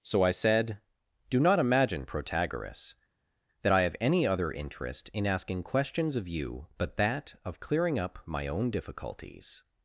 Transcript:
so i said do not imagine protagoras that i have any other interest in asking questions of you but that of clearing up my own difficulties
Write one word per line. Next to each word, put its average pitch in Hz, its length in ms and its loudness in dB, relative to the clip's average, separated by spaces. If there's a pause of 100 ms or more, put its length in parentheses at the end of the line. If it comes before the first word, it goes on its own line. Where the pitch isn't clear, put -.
so 98 200 2
i 92 80 4
said 110 480 2 (500)
do 127 100 2
not 180 200 6
imagine 123 460 2
protagoras 71 920 -4 (640)
that 98 120 6
i 95 120 8
have 87 180 2
any 156 260 2
other 90 240 0
interest - 640 -8
in 101 140 0
asking 92 360 -2
questions 139 540 -2
of 95 100 -2
you 71 400 -4 (100)
but - 200 -2
that 113 380 -2 (100)
of - 160 -8
clearing 156 380 0
up 90 260 -4
my 71 220 -4
own 101 240 -2
difficulties - 920 -8 (220)